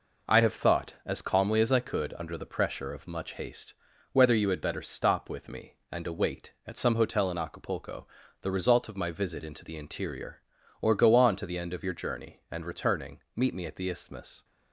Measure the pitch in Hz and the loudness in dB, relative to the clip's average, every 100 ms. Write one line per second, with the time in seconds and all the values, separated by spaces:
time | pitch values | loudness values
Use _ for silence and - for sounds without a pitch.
0 | _ _ - 113 113 - 117 76 - - | _ _ 2 4 4 4 4 4 0 -12
1 | - 98 - 95 98 110 113 127 - 82 | -4 -2 2 2 4 2 2 2 0 -4
2 | 73 - 82 82 - - 98 - 67 73 | -2 -6 -8 -8 -6 -2 -2 -2 -8 -8
3 | - 85 - - 71 - - _ _ _ | -6 -6 -6 -8 -8 -8 -12 _ _ _
4 | _ 131 123 113 101 90 87 90 - - | _ 4 6 6 2 2 0 -2 -2 2
5 | 107 90 - 71 - 62 - _ _ 87 | 2 2 -2 -10 -8 -12 -12 _ _ -6
6 | 85 82 92 67 - _ - - 123 113 | -6 0 0 -2 -14 _ -10 0 2 4
7 | 110 107 95 87 80 - - 92 - - | 2 2 0 -2 -6 -8 -6 -6 -6 -10
8 | - - - _ 98 95 120 120 - 98 | -12 -20 -20 _ -2 2 4 4 2 -4
9 | 87 85 95 80 78 76 82 80 73 - | -4 -2 -4 -4 -8 -10 -10 -10 -8 -6
10 | 90 67 - - _ _ _ _ 110 107 | -4 -4 -10 -12 _ _ _ _ 0 6
11 | 117 120 123 95 90 87 87 87 92 85 | 6 8 6 2 -4 -4 -4 -4 -4 -4
12 | 78 64 - - _ 82 82 - 123 92 | -6 -6 -10 -18 _ -6 -6 -2 0 0
13 | 69 73 _ - 127 92 82 - 92 87 | -4 -14 _ -2 -2 -2 -8 -4 -4 -4
14 | - 67 - - _ _ _ | -8 -10 -12 -14 _ _ _